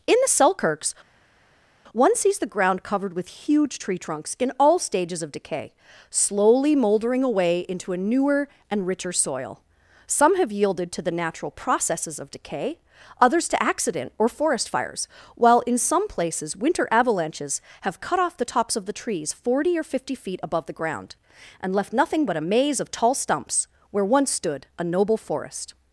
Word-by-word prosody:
In - - +7
the - - +5
Selkirks, 290 +7 +3 1.0
one 470 - +5
sees 405 -3 +3
the 330 - -3
ground 190 -2 +1
covered 200 -2 -4
with 180 0 -10
huge 300 -3 +2
tree 190 -4 -5
trunks 155 -3 -7
in 250 +1 0
all 305 +5 +7
stages 180 - -3
of 165 -3 -8
decay, - - -9 0.4
slowly 230 +9 +4
moldering 235 +1 +2
away 180 -8 +1
into 185 0 -6
a 180 - -4
newer 275 +7 +1 0.2
and 205 -3 -2
richer 185 -1 -4
soil; - - -1 0.5
some 300 +7 +5
have 370 - +1
yielded 195 -4 -1
to - - -7
the 180 - -2
natural 165 -2 -5
processes 165 0 -1
of 140 0 -14
decay, 305 +7 -8 0.4
others 325 +6 +5
to - - 0
accident - - -1
or 215 - +3
forest 255 +1 -1
fires, - - -3 0.3
while 240 0 +7
in 245 +1 +2
some 315 - +2
places 165 - -4
winter 330 - 0
avalanches 170 - +1 0.2
have - - -5
cut 360 +1 -1
off 355 -1 -1
the 245 - -3
tops 235 -2 0
of 215 - -6
the 210 - -8
trees 170 - -4
forty 295 +8 0
or 315 - -2
fifty 265 -1 -5
feet 190 -7 -9
above 170 -2 -3
the - - -13
ground, 150 - -6 0.4
and 190 0 -4
left 200 0 -1
nothing 300 - +2
but 175 - -2
a 155 +1 -4
maze 255 +5 +2
of 180 - -6
tall 235 +1 +2
stumps - - 0 0.2
where 200 0 0
once 275 +5 +3
stood 140 - -3
a 170 - -4
noble 205 +6 +2
forest. 220 - -7
220 Hz, 180 wpm, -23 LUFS, 180-275 Hz, 1.0 s, In